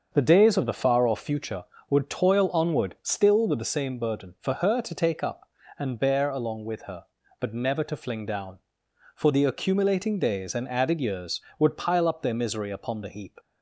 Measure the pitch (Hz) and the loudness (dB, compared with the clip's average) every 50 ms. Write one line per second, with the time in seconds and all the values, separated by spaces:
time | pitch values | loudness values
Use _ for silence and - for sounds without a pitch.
0 | _ _ _ 147 127 113 170 190 208 226 - - 131 117 - - - 131 120 123 | _ _ _ 0 4 6 6 8 8 6 4 2 -2 -2 -4 0 0 2 4 4
1 | 123 117 107 - - - 147 143 - - 104 90 - _ _ - _ _ 143 143 | 4 2 0 -2 -2 -4 -4 -4 -4 -6 -8 -8 -8 _ _ -20 _ _ 0 0
2 | 139 _ - - 180 185 196 202 196 175 - 165 165 170 160 127 104 92 - _ | 0 _ -4 0 2 4 4 4 2 2 2 0 0 2 2 0 0 -2 -4 _
3 | _ - - - 202 202 208 220 226 196 151 117 120 - - 151 139 135 127 120 | _ -8 0 4 4 6 6 4 2 2 0 -2 -2 -4 -4 -4 -4 -4 -4 -4
4 | 117 113 110 107 - 90 - _ - 139 131 - - 190 233 254 - - 165 - | -2 -4 -4 -4 -8 -16 -18 _ -4 -4 -2 0 0 0 0 0 -2 -6 -4 0
5 | 170 165 160 - - 120 - - - _ _ _ - - - - 151 131 123 113 | 0 0 0 -2 -6 -6 -6 -8 -20 _ _ _ -20 -20 -10 -6 -4 -4 -2 0
6 | 135 135 135 139 139 143 135 131 120 113 110 113 107 110 113 - - - 92 85 | 0 2 2 2 0 0 -2 -4 -4 -4 -6 -6 -6 -6 -8 -8 -8 -12 -12 -12
7 | - _ _ _ _ _ _ _ - 110 107 117 123 131 139 147 151 - 151 - | -14 _ _ _ _ _ _ _ -8 -6 -4 -2 -2 -2 0 -2 -2 -4 -6 -8
8 | - 127 117 110 107 101 104 101 98 95 92 - _ _ _ _ _ _ _ _ | -6 -6 -6 -6 -4 -4 -4 -6 -6 -10 -14 -18 _ _ _ _ _ _ _ _
9 | _ - _ - - 151 135 139 143 135 127 - - 190 190 196 202 202 196 185 | _ -20 _ 2 2 4 4 4 2 2 0 -2 -2 0 2 2 2 2 0 0
10 | - 214 214 190 151 120 104 95 95 92 - 123 123 131 123 123 131 139 170 160 | -2 -4 -2 0 0 0 0 -2 -6 -6 -6 -6 -6 -4 0 0 2 2 0 0
11 | 135 107 95 90 90 87 - - _ - - _ 151 151 151 - - - 180 175 | 0 -2 -2 -4 -6 -8 -10 -10 _ -18 0 _ 2 2 2 0 -2 0 2 2
12 | 170 170 160 - - 123 113 117 120 110 110 110 104 101 101 - - - 113 110 | 2 0 -2 -2 -4 -2 -2 0 -2 -2 -2 -4 -4 -4 -6 -8 -6 -6 -6 -6
13 | 101 98 - 104 98 92 _ - _ _ _ _ | -8 -10 -10 -12 -12 -12 _ -20 _ _ _ _